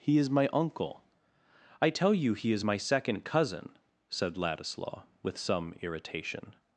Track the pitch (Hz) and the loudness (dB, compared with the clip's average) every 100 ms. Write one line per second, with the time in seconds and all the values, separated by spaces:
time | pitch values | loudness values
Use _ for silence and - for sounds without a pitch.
0 | - 147 139 139 135 143 165 - 73 - | 4 4 6 4 4 2 0 -2 -6 -6
1 | _ _ _ _ _ _ - - 156 156 | _ _ _ _ _ _ -20 0 0 4
2 | 190 208 131 104 113 107 104 101 - 135 | 2 4 2 2 0 2 0 -2 0 0
3 | 127 104 - 156 139 92 - - _ _ | 0 -4 0 0 0 -2 -12 -20 _ _
4 | _ - 92 82 85 78 - - - - | _ -4 -2 0 -2 -2 -8 -8 -8 -10
5 | - _ - - - 92 85 - 87 82 | -16 _ -6 -6 -2 -2 -2 -8 -8 -8
6 | - 85 - - - - _ | -8 -8 -8 -10 -12 -20 _